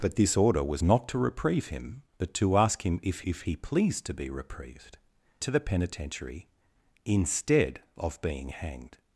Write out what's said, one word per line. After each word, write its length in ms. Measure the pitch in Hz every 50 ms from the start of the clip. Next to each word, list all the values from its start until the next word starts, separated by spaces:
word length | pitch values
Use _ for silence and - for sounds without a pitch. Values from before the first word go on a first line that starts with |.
But 140 | - 92 -
this 200 | - 104 95 -
order 280 | 98 101 117 98 76 69
was 200 | 73 73 69
not 260 | 82 87 110 131 - -
to 80 | -
reprieve 500 | 127 123 120 - - - 160 170 160 -
him, 360 | - 73 67 123 - 117 135 _ _ _
but 160 | _ 92 87 -
to 200 | - 107 95 95
ask 300 | 101 110 104 - - -
him 140 | 95 85 87 -
if 180 | 98 87 - -
if 180 | 92 85 -
he 140 | - - 82
pleased 480 | - - - 139 170 214 190 - - -
to 80 | - 67
be 140 | - 69 67
reprieved, 720 | 67 67 67 _ - - 65 62 62 - - - - _ _ _ _ _ _ _ _ _
to 80 | - 135
the 100 | 131 147
penitentiary 880 | - - 98 90 87 85 - - 76 69 - - - 64 65 87 - _ _ _ _ _ _ _ _ _ _ _ _
instead 760 | 107 104 101 90 - - - - - 151 151 92 65 65 - _ _ _
of 240 | - - 82 - -
being 280 | - 82 73 67 67 69
hanged. 480 | - - - 78 67 64 62 - - _ _ _ _